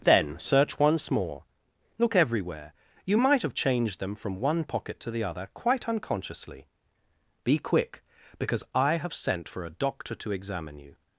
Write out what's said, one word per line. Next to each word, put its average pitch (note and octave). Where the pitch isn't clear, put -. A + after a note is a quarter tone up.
"Then F2+
search -
once D3+
more F2
look A3+
everywhere. F2+
You G3+
might C4
have D3+
changed B2
them G2
from G2
one D#3
pocket -
to A#2
the A2+
other F2+
quite B3
unconsciously. G2
Be C#3+
quick, -
because A#2
I C#3
have D#3+
sent F2
for F2+
a E2+
doctor -
to -
examine F2+
you." C#2+